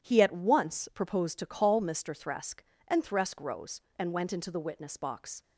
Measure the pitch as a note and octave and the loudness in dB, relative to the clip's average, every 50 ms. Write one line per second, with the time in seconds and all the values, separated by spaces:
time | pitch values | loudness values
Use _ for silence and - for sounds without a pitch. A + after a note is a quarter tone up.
0 | _ - B3 A3 G3+ - - F3 F3 G#3 C4+ D4+ D#3+ D#3+ - - - - _ - | _ 6 8 8 8 6 4 -2 4 6 6 6 4 0 -4 -8 -10 -10 _ -6
1 | F#3+ - - F#3+ F3 D#3+ - - E3+ - - - G#3+ G#3 G#3 A3+ G3+ E3 D#3 - | -6 -2 0 0 0 0 -4 -8 -10 -10 -2 2 4 4 4 4 2 -2 -4 -4
2 | - - D3 - - D3+ C#3 - - - - - _ _ _ _ _ - F4 E4+ | -6 -8 -10 -8 -6 -8 -6 -6 -8 -12 -14 -14 _ _ _ _ _ 0 0 0
3 | - - G3+ G3 F#3+ - - - C#3+ C#3 A2 E2 D#2 - - - _ _ _ - | 0 2 0 0 0 0 -4 -8 -6 -6 -6 -6 -8 -12 -12 -14 _ _ _ -4
4 | F#3 F3 E3+ F3 F3 F3+ G3+ F3 - F#3+ E3 F3 D3+ D#3+ - _ D3+ D3 - - | -4 -2 0 -2 -2 -2 -4 -6 -6 -6 -6 -4 -6 -6 -8 _ -12 -14 -10 -6
5 | - C#3 A#2+ - - - - - _ _ _ | -6 -6 -6 -8 -12 -16 -16 -16 _ _ _